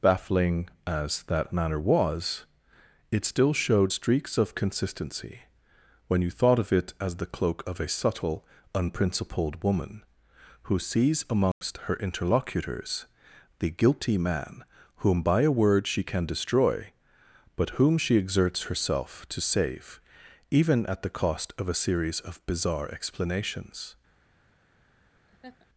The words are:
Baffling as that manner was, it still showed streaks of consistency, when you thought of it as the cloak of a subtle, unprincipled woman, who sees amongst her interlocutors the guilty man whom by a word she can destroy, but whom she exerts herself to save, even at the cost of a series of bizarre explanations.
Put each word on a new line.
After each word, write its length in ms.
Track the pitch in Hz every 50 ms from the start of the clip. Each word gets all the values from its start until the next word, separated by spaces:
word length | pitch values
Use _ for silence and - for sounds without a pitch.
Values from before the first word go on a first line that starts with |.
Baffling 640 | - 95 92 90 - - 98 92 90 87 87 85 85 - - _ _
as 340 | 90 82 76 76 73 - - -
that 300 | - 85 - - - -
manner 260 | 87 82 80 78 76
was, 680 | 76 101 156 170 104 80 78 82 85 - - - - _ _ _ _ _ _ - - _ _ _ _ _
it 120 | - 104 -
still 300 | - - - 131 143 151
showed 400 | - - - 117 101 98 95
streaks 460 | - - - - 123 139 139 - -
of 180 | - 107 - -
consistency, 840 | - 104 95 - - 95 90 - - 80 69 - - - - - - - _ _ _ _ _ _ _ _ _ _ _ _
when 160 | _ 92 90
you 80 | 90 87
thought 300 | - - 127 123 127 120
of 100 | 101 -
it 220 | 98 92 90 - - _
as 160 | 98 92 85
the 100 | 87 90
cloak 400 | - - - 95 85 82 - -
of 140 | - 90 -
a 80 | 90 78
subtle, 580 | - - - 117 - - - 82 78 - _ _ - - _ _
unprincipled 880 | - 95 90 85 - - 98 90 - - - - - - 82 78 73 82
woman, 420 | - 101 98 87 67 - 107 107 - _ _ _ _ _ _ - - - - _
who 160 | - - 101 87
sees 460 | - - - 110 120 147 156 - - -
amongst 500 | 120 101 98 92 92 _ - - - -
her 180 | - - 95
interlocutors 1120 | - 104 92 - - 90 87 107 131 - - - 87 80 - 60 60 - - - - - _ _ _ _ - - - _ _ _ _
the 120 | - 82
guilty 460 | 82 - 117 123 143 - - - 110
man 460 | 92 85 90 85 73 - - - - - _ _ - - _ _
whom 240 | - - 104 90 87
by 220 | 78 87 87 107
a 80 | 139 156
word 340 | 139 120 107 104 101 98 101
she 200 | - - 107 95
can 200 | - - 92 85
destroy, 680 | 80 80 - - - - 127 131 87 57 50 - - _ _ _ _ _ _ _ _ _ _ _ _ _
but 140 | - 87 -
whom 280 | - - 131 151 165
she 200 | 160 - - 123
exerts 480 | 107 92 95 95 98 92 90 - - -
herself 640 | - 92 - - - 80 69 62 - - - - _
to 120 | - -
save, 580 | - - - 107 82 65 64 - - - - - _ _ - - - - - _ _ _
even 340 | - 143 160 160 143 117 104
at 160 | - 95 -
the 80 | - 92
cost 440 | - - - 87 78 - - - -
of 120 | - 98 90
a 120 | 85 -
series 400 | - 95 90 85 82 80 80 -
of 240 | - - 85 - _
bizarre 440 | - 90 82 - 90 82 73 73 -
explanations. 1040 | - - - - - - 90 85 87 95 107 - - - - - - - - - - _ _ _ _ _ _ _ _ _ _ _ _ _ _ _ _ _ _ _ _ _ _ _ _ _ _ _ _ _ - 254 254 _ _ _ _